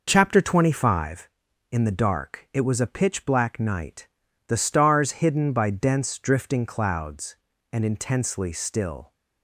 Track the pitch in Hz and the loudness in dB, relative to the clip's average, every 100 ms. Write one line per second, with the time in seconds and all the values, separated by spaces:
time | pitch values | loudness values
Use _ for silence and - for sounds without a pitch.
0 | - 196 190 202 - 175 165 143 123 87 | 4 4 6 4 4 4 4 2 2 2
1 | 78 82 - _ _ _ _ 120 113 92 | -2 -10 -18 _ _ _ _ 0 0 0
2 | 110 85 67 - _ 135 127 120 123 - | 0 0 -8 -16 _ -2 0 0 -2 0
3 | 196 - - 131 117 - 110 92 76 - | -2 0 0 0 0 -2 -2 -2 -6 -14
4 | - _ _ _ _ 117 - 151 151 147 | -20 _ _ _ _ -2 0 2 4 4
5 | 143 - 165 147 147 120 107 98 131 135 | 0 0 0 0 0 0 0 0 0 0
6 | 131 - - 131 - 127 117 - 104 82 | -2 -6 0 0 0 -2 -2 -2 -2 -2
7 | 76 73 - - _ _ _ 117 110 107 | -6 -12 -16 -16 _ _ _ -2 -2 -2
8 | - 127 117 - 92 82 - 110 92 69 | -2 -2 -2 -4 -6 -6 -6 -4 -4 -6
9 | - _ _ _ | -16 _ _ _